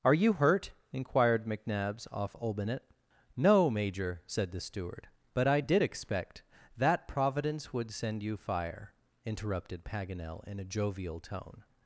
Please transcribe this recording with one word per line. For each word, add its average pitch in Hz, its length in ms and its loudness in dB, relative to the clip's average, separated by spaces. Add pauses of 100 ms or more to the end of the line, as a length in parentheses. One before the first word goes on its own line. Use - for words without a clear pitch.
"Are 131 120 8
you 208 180 6
hurt?" 165 380 4 (200)
inquired 120 540 4
McNabbs 107 640 -4
off 104 300 -4
Olbinett. 110 400 -2 (560)
"No, 180 320 6
Major," 95 560 -2
said 95 260 -2
the 92 80 -6
steward, - 480 -8 (260)
"but 127 140 2
I 143 140 2
did 156 240 2
expect" - 640 -4 (340)
"That 143 320 0
Providence 143 640 -2
would 117 180 -2
send 107 320 -4
you 107 140 -2
fire," 87 560 -4 (320)
interrupted 95 600 -4
Paganel 90 640 -6
in 101 120 -8
a 95 60 -6
jovial 95 540 -4
tone. - 440 -10 (220)